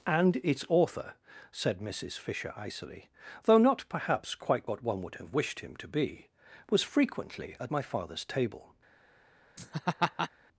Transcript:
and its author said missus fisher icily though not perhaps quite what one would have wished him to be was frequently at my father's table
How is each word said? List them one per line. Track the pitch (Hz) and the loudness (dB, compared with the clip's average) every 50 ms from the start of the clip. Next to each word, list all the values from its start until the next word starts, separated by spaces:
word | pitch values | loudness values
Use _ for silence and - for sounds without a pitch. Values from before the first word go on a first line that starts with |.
| _ | _
and | 185 156 165 180 185 170 | 2 4 6 6 6 4
its | 127 - 170 139 - - | 4 0 0 0 0 0
author | - 170 175 165 - - - - - - _ _ - - - - - | 2 4 4 4 4 0 -10 -10 -10 -14 _ _ -20 -20 -20 -20 -16
said | - - - 135 101 90 | -10 -2 -2 -2 -2 -2
missus | 104 107 95 - - 90 - | -6 -8 -6 -8 -8 -10 -10
fisher | - - - 104 - - 117 - | -8 -8 -6 -6 -6 -6 -8 -8
icily | - 104 101 - - - - 90 87 - _ _ _ - - - - - | -8 -10 -10 -10 -10 -12 -12 -14 -16 -18 _ _ _ -20 -18 -18 -2 6
though | - 220 226 | 8 8 10
not | 226 262 247 - - | 10 6 6 2 -4
perhaps | _ - 156 - - 151 - - - - | _ -6 -4 0 0 0 0 0 -8 -12
quite | _ - - 131 120 - | _ 0 0 0 0 0
what | - 107 - | -6 -6 -2
one | 120 117 104 95 | -2 -2 -2 -2
would | 90 - - | -4 -8 -10
have | - - 80 92 | -12 -14 -2 -2
wished | 151 143 - - - | -2 -2 -2 -6 -10
him | - 65 - | -12 -12 -14
to | - - 87 | -14 -14 -6
be | - 151 143 - - - - _ _ _ _ - - - - - | -2 -2 -2 -2 -4 -12 -20 _ _ _ _ -20 -20 -20 -4 2
was | 214 196 - | 2 2 2
frequently | - - 285 285 - - - - 87 - - - 90 95 - | 2 2 2 2 2 0 -8 -8 -8 -10 -10 -10 -12 -10 -10
at | 131 120 | -8 -4
my | 147 147 131 | -4 -4 -4
father's | - - 107 87 73 78 - - | -2 -4 -4 -4 -4 -8 -10 -10
table | - - 139 127 107 - - - - - _ _ _ _ _ _ _ _ _ _ _ _ _ _ _ _ - - - - 156 - - - - 170 - - - 160 - _ _ _ _ _ | -4 -2 -2 -2 -2 -4 -10 -16 -20 -20 _ _ _ _ _ _ _ _ _ _ _ _ _ _ _ _ -20 -18 -10 -10 -4 -4 -4 2 2 0 0 2 -2 -4 -4 _ _ _ _ _